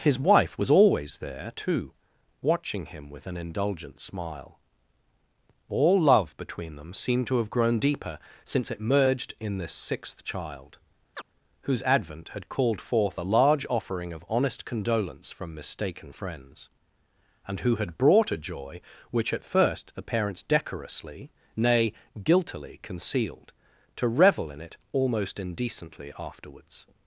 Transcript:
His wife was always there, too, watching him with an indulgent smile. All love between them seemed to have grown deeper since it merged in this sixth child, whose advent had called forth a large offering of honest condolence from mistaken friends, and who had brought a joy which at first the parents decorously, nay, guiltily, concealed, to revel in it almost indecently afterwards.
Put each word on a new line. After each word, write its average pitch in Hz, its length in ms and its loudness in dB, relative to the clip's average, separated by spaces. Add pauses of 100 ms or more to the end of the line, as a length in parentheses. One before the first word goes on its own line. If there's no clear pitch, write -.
His 135 160 4
wife 135 400 6
was 101 140 2
always 143 480 6
there, 73 360 -8
too, 120 380 -4 (460)
watching 131 460 -2
him 73 240 -12
with 73 160 -12
an 90 100 -6
indulgent 85 640 -4
smile. 80 580 -8 (1080)
All 160 320 4
love 123 380 6
between 82 380 -8
them 76 180 -10
seemed 123 320 0
to 131 100 0
have 113 140 0
grown 117 300 2
deeper 139 380 -2 (280)
since 123 260 0
it 110 80 -6
merged 131 640 2
in 101 160 -2
this 87 160 -6
sixth - 500 -6
child, 73 540 -8 (840)
whose 123 220 0
advent 92 500 0
had - 160 -10
called 117 320 0
forth 104 400 0
a 90 120 -2
large 135 380 4
offering 90 440 -4
of 80 140 -10
honest 123 380 0
condolence 101 640 -2
from 85 240 -8
mistaken 80 580 -6
friends, 69 600 -10 (760)
and 101 140 -6
who 117 160 2
had 92 220 -6
brought 175 340 4
a 101 60 -2
joy 73 420 -10 (320)
which 117 220 0
at 110 100 -6
first 127 540 0
the 110 60 -10
parents 104 380 -2
decorously, 87 880 -4 (260)
nay, 117 340 4 (320)
guiltily, 82 580 0
concealed, 90 680 -4 (460)
to 123 100 0
revel 117 440 4
in 73 100 -10
it 85 160 -14 (160)
almost 120 440 0
indecently 87 800 -6
afterwards. 78 680 -12 (200)